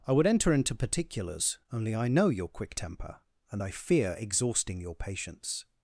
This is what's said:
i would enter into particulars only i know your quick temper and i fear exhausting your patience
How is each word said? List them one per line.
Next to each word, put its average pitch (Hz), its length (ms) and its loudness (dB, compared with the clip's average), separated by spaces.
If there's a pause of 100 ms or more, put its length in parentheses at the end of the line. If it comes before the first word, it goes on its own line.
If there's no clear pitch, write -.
i 135 60 4
would 151 120 8
enter 208 260 4
into 139 220 4
particulars 101 840 -2 (120)
only 110 240 -2
i 117 120 0
know 165 220 4
your 92 180 -2
quick - 280 -10
temper 82 460 -8 (300)
and 101 120 -4
i 95 100 -4
fear 101 460 0
exhausting 104 640 -2
your 87 140 -8
patience - 720 -10 (160)